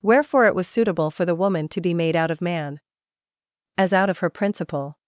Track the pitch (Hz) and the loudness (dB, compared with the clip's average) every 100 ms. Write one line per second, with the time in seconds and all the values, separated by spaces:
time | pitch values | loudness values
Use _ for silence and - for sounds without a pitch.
0 | 202 254 294 262 220 185 180 - 220 165 | 4 2 4 4 4 2 -2 0 0 0
1 | 156 - 175 170 196 175 156 - 175 170 | -2 -2 -2 0 0 0 -4 -4 -2 0
2 | 165 165 165 156 175 170 147 147 _ _ | 0 0 0 -2 -4 -4 -6 -12 _ _
3 | _ _ _ _ _ _ _ - 190 190 | _ _ _ _ _ _ _ -2 2 2
4 | 196 180 175 - 202 208 165 143 139 - | 2 0 -4 -2 -4 -4 -6 -6 -8 -12